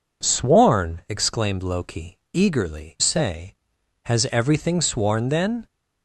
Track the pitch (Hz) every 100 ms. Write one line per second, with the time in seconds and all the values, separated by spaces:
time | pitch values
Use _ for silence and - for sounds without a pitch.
0 | _ _ - - 123 185 240 107 85 82
1 | - 107 - - 104 95 92 90 - 92
2 | 80 _ _ 165 202 139 87 76 78 _
3 | - 175 123 82 90 _ _ _ _ _
4 | - 117 110 120 120 151 175 175 - -
5 | 104 110 123 156 196 233 - _ _ _